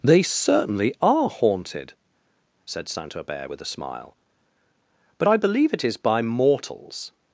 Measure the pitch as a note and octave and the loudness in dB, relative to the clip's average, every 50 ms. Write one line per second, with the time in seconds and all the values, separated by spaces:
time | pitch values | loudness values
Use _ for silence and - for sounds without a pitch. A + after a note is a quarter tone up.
0 | - C3 D#3+ F#3 - - - - - - C#4+ D4+ - - G#2 G2 G2+ A#2+ - _ | 6 6 6 6 6 2 -4 -2 2 2 2 2 2 0 0 0 0 0 0 _
1 | - G3+ C4+ D#4+ D4 A3+ - - B2 A2 G2 F#2 F2+ - - D2+ C2+ C2 - _ | 2 2 4 2 0 -2 -2 2 2 2 2 0 -6 -10 -12 -12 -12 -14 -20 _
2 | _ _ _ _ _ _ _ _ _ _ _ _ _ - - F2+ D#2+ - - - | _ _ _ _ _ _ _ _ _ _ _ _ _ -12 -10 -10 -10 -8 -10 -10
3 | D#2+ D2 - E2 D#2 - D2 C#2 C#2 C2+ C#2+ - - - - - D2 C2+ B1+ A#1+ | -10 -10 -12 -12 -8 -8 -8 -8 -8 -10 -10 -10 -10 -12 -10 -10 -10 -10 -10 -12
4 | - - _ _ _ _ _ _ _ _ _ _ _ _ _ _ _ _ _ _ | -14 -16 _ _ _ _ _ _ _ _ _ _ _ _ _ _ _ _ _ _
5 | _ _ _ _ - G3+ A3 A3 G#3+ G3 G#3 C4+ D4+ D4+ - - - A#2 G#2+ - | _ _ _ _ 2 2 2 4 2 0 2 2 2 2 0 -2 -2 -4 -4 0
6 | - A2+ A2 A#2 A#2 A2+ A#2 B2 B2+ C#3+ C#3+ B2+ - - - - - - - - | 0 0 0 2 0 -2 0 2 2 2 2 0 -4 -14 -16 -16 -16 -18 -16 -16
7 | - - _ _ _ _ | -16 -18 _ _ _ _